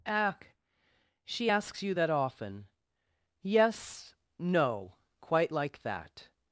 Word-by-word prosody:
"Ach 210 Hz, -2 st, 0 dB, 0.8 s
she 235 Hz, -2 st, 0 dB
asks 205 Hz, -1 st, 0 dB
you 195 Hz, -1 st, -1 dB
that 165 Hz, -2 st, +2 dB
often?" 110 Hz, -8 st, -3 dB, 0.7 s
"Yes 220 Hz, +3 st, +2 dB, 0.2 s
no, 130 Hz, -, +1 dB, 0.2 s
quite 165 Hz, -1 st, +2 dB
like 145 Hz, -2 st, -3 dB
that. -, -, -9 dB
165 Hz, 100 wpm, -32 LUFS, 135-205 Hz, 0.8 s, that